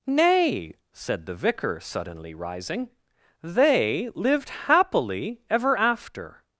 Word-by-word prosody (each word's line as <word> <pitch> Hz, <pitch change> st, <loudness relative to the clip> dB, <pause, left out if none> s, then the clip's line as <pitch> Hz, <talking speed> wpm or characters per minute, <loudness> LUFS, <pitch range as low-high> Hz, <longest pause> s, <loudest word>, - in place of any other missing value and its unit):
"Nay," 315 Hz, -, +3 dB, 0.2 s
said 80 Hz, -, -6 dB
the 90 Hz, -, -8 dB
vicar, 85 Hz, -, -2 dB
suddenly 80 Hz, -2 st, -9 dB
rising, 90 Hz, -, -7 dB, 0.5 s
"they 250 Hz, -, +3 dB
lived 280 Hz, +3 st, 0 dB
happily 300 Hz, -, +1 dB
ever 255 Hz, +4 st, +2 dB
after." 235 Hz, -1 st, -1 dB
240 Hz, 100 wpm, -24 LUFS, -, 0.5 s, Nay